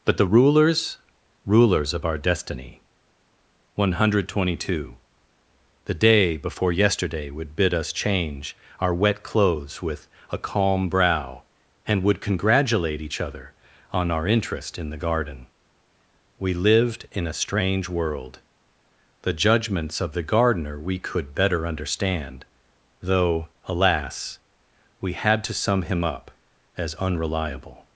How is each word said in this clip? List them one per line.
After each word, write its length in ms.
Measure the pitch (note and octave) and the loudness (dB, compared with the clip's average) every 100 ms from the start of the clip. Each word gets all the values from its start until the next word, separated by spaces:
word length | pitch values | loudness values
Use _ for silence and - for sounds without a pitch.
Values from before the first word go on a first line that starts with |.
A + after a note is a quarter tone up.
But 140 | - E2 | 0 2
the 80 | |
rulers 720 | F#2+ A2 C#3 D3+ D#3 D#3+ - - _ _ _ _ | 4 6 6 6 4 2 -6 -12 _ _ _ _
rulers 480 | - A2 A#2+ E2+ D2 | 4 6 6 4 0
of 120 | E2 | -4
our 120 | E2 D#2 | -4 0
destiny 680 | F2+ F2 - B1+ C2 - _ _ _ _ _ _ _ _ _ | 0 0 -2 -10 -10 -18 _ _ _ _ _ _ _ _ _
one 180 | - G2 | 0 0
hundred 340 | F2 G#2+ G#2 F2+ | 4 4 2 0
twenty 460 | G#2 F#2 E2+ - | -2 0 -2 -4
two 240 | E2 C2 A#1+ _ _ _ _ _ _ _ _ | -4 -4 -14 _ _ _ _ _ _ _ _
THE 80 | - | -8
DAY 440 | E2+ A2 A2 F#2 D2+ | 2 4 6 4 0
BEFORE 340 | E2+ - F#2 | -6 -2 0
YESTERDAY 580 | F2 G2+ - E2+ D#2 D2 | 4 2 2 -4 -4 -6
would 260 | D2 D2+ | -8 -8
bid 200 | D#2 F#2 | 0 0
us 160 | E2+ D#2+ | 0 -4
change 680 | - A#2 F#2+ E2 C#2 C2+ - - - | -4 -2 0 -2 -6 -12 -16 -20 -4
our 160 | F2+ | -2
wet 260 | F2 G#2 G#2 | 2 2 0
clothes 600 | - A2 G2 D#2 C#2+ - | -2 2 2 2 -6 -8
with 240 | D#2+ D2 - _ - | -6 -6 -12 _ -10
a 80 | - | -8
calm 500 | - G#2 G2 F#2+ F#2 | -4 -2 0 0 0
brow, 540 | F#2 F2+ D#2+ C2+ C2 _ _ _ _ | 2 2 2 -4 -12 _ _ _ _
and 160 | - G#2 | -2 0
would 200 | F#2+ G2 | 2 0
congratulate 800 | - F#2 G#2 B2 C3+ A2 E2 D2+ | -2 0 2 2 2 0 0 -4
each 200 | D#2 - | -6 -6
other 320 | D#2 C2+ C2+ _ _ - _ | -6 -8 -16 _ _ -20 _
on 180 | F#2 F2 | -2 0
our 180 | E2 E2+ | 0 2
interest 520 | A2+ - C#2+ - - | 2 0 -8 -8 -8
in 100 | D#2 | -8
the 120 | D2 | -4
garden. 440 | E2 E2 D2 C2+ B1 _ _ _ _ _ _ _ _ _ | -2 -2 -2 -10 -18 _ _ _ _ _ _ _ _ _
We 140 | F#2+ | -2
lived 500 | F2 G2 A2 A#2+ A2+ - | 2 4 4 4 -4 -10
in 160 | G2 E2+ | -6 -4
a 60 | |
strange 540 | D2+ - G#2 F#2+ F#2+ F2 | -4 -4 -2 0 -2 -2
world. 520 | F2 D#2+ C#2+ C2 - _ _ _ _ _ _ _ _ | -2 -2 -4 -10 -18 _ _ _ _ _ _ _ _
The 120 | - | -4
judgments 680 | D#2+ G#2+ A2+ G#2+ F2+ D#2 - | 2 4 2 2 -4 -4 -4
of 120 | F2 | -4
the 100 | F2 | -4
gardener 560 | D#2+ A2 B2 G2 D2 D2 | 0 2 2 0 -4 -6
we 180 | E2 F#2 | -4 -4
could 380 | - F2+ C#2+ | -2 -6 -4
better 320 | D2 F#2+ E2+ E2 | 0 2 2 -2
understand, 760 | D#2 D#2 - G2 F2 C2+ C2 - _ _ _ _ _ | -4 -6 -4 -2 -2 -6 -14 -20 _ _ _ _ _
though, 480 | F#2 F#2 F2 E2 D#2+ _ | 0 2 2 0 -4 _
alas! 760 | - F2 F#2+ D#2+ C2+ - - - _ _ _ _ _ _ | -6 2 2 2 -4 -10 -12 -14 _ _ _ _ _ _
we 140 | F#2+ | -6
had 300 | F2 G#2+ A2 | -2 0 0
to 100 | - | 0
sum 300 | G#2 - G2 | -4 0 0
him 200 | E2 F2+ | 0 -2
up 280 | E2+ C#2 - _ _ _ _ | -2 -4 -14 _ _ _ _
as 200 | - E2 | -6 -6
unreliable. 920 | - F#2 F2 D#2+ D#2+ D#2 C2+ - B1+ _ | -4 -2 -2 -2 -2 -4 -8 -14 -20 _